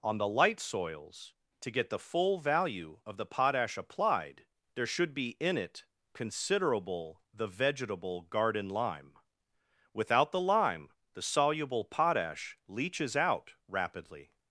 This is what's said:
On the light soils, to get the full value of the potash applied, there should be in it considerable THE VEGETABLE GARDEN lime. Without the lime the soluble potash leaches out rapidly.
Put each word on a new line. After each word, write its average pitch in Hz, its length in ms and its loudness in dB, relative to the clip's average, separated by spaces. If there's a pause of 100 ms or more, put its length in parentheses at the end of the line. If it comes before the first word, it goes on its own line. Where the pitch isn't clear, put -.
On 110 140 0
the 104 100 2
light 160 320 4
soils, 80 720 -6 (260)
to - 100 -8
get 117 220 0
the - 80 -2
full 185 400 0
value 143 640 0
of 104 120 -10
the 107 80 -4
potash 131 520 0
applied, 107 680 -2 (260)
there 120 140 -2
should 170 260 -2
be 127 260 -6
in 170 200 0
it - 260 -8 (280)
considerable 104 1080 -2 (100)
THE 110 160 -4
VEGETABLE 98 760 -2
GARDEN 107 440 0
lime. 95 520 -4 (760)
Without 120 380 4
the 185 100 0
lime 180 480 2 (240)
the 110 80 -10
soluble 143 640 2
potash 120 720 0 (100)
leaches 127 480 -4
out 147 380 0 (140)
rapidly. 85 640 -4 (180)